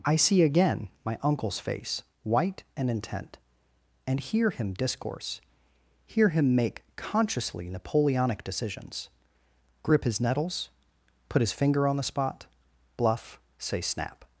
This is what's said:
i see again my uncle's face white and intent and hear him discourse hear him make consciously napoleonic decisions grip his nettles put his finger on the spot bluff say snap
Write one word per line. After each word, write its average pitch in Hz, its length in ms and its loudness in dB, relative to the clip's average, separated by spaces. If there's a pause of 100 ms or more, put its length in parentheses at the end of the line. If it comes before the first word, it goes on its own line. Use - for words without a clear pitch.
i 151 120 4
see 185 260 4
again 143 480 2 (160)
my 113 160 -4
uncle's 143 380 0
face - 420 -6 (220)
white 135 400 0 (120)
and 131 140 -2
intent 101 480 -6 (720)
and 135 120 0
hear 220 300 0
him 101 240 -4
discourse - 680 -6 (680)
hear 214 220 4
him 147 260 4
make 120 280 0 (120)
consciously 117 760 -2
napoleonic 127 720 0
decisions - 680 -8 (760)
grip 156 200 4
his 113 160 0
nettles 139 500 -2 (600)
put 123 140 4
his 110 80 0
finger 143 340 2
on 143 120 0
the 139 120 -4
spot - 380 -4 (500)
bluff 113 420 0 (200)
say - 200 -4
snap - 460 -6 (160)